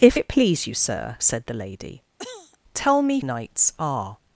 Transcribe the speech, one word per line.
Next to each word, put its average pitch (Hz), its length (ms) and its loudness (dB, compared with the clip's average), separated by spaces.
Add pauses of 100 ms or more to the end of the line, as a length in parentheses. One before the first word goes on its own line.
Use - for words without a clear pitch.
If 247 180 8
it - 120 -2
please 208 400 2
you, 113 60 -8
sir, 113 440 -6
said 120 300 -2
the 120 60 -8
lady, 98 500 -12 (680)
tell 285 300 2
me 277 200 0
knights 117 560 -2
are? 123 380 -4 (180)